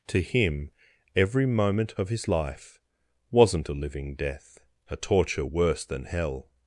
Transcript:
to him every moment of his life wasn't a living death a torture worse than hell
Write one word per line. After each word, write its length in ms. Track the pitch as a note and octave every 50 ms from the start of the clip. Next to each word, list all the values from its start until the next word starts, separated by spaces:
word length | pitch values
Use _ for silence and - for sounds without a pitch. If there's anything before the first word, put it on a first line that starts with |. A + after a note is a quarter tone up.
| _
to 140 | - - F#2+
him 500 | E2 - - B2+ G#2+ E2+ D2 C#2+ C#2+ - _ _ - _ _ _ _ _ _
every 300 | F#2+ F#2+ G2 A#2 C3+ C3+
moment 480 | C3 A#2+ A2 G#2 G2+ G2 G#2+ A2 - -
of 120 | - G2 F#2
his 180 | A2+ A2+ -
life 520 | - F#2 D#2+ D2+ C#2 C2 - - - - _ _ _ _ _ _ _ _ _ _ _
wasn't 400 | - A#2+ A#2 F#2+ - D#2+ -
a 60 | - D2+
living 420 | C#2+ C#2+ C#2+ - D2 C#2 C#2 C#2
death 440 | C#2 C#2+ C#2 C#2 - _ - - - _ _ _ _ _ -
a 60 | D2+
torture 500 | - - - G#2 F#2+ E2+ - - - F2
worse 420 | C#2 D2+ E2+ E2+ E2 D2+ - -
than 200 | - D2+ C2 C2
hell 440 | - F2 E2+ E2+ D2 C2+ C2 - _ _ _ _